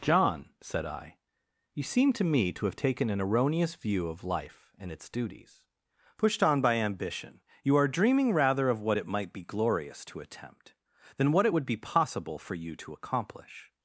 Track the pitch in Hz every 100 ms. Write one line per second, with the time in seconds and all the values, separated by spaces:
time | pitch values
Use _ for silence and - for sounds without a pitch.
0 | - 175 151 78 - _ - 90 78 73
1 | 76 - _ _ _ _ _ - 139 240
2 | 277 - 180 143 90 85 101 - 135 127
3 | 117 101 98 113 135 165 165 - 110 98
4 | 85 82 92 87 69 - _ _ 92 80
5 | - 120 113 67 - _ _ _ _ _
6 | _ - 214 - 170 143 123 117 107 92
7 | 92 - - - _ _ 139 143 143 151
8 | 220 269 262 170 135 135 131 110 107 104
9 | 87 104 95 98 85 104 113 95 71 -
10 | - 80 73 - 67 _ - _ _ _
11 | - - 139 160 220 165 135 110 - 165
12 | 156 - 80 78 - 90 82 78 - 76
13 | - 127 107 - - - - _